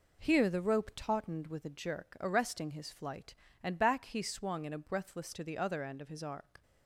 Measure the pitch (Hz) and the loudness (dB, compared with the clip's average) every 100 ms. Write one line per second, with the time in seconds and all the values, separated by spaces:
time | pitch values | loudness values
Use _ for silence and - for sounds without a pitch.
0 | _ _ - 320 208 180 185 220 214 - | _ _ 4 6 6 4 4 4 2 -6
1 | - 220 196 160 156 156 151 143 175 151 | 0 0 0 -6 -4 -6 -8 -6 -4 -6
2 | - - 185 208 240 - 156 151 151 - | -8 -6 2 2 2 -4 -6 -6 -12 -8
3 | 143 135 - - - _ 180 170 220 262 | -8 -8 -12 -20 -20 _ -6 4 4 4
4 | - 226 190 - 196 170 151 151 151 190 | -2 -4 -4 -4 -4 -2 -4 -6 -2 -4
5 | 190 208 - - 160 156 190 165 139 135 | -2 -10 -8 -8 -6 -2 -2 -2 -4 -8
6 | 143 156 156 143 - - _ _ | -10 -8 -8 -8 -14 -20 _ _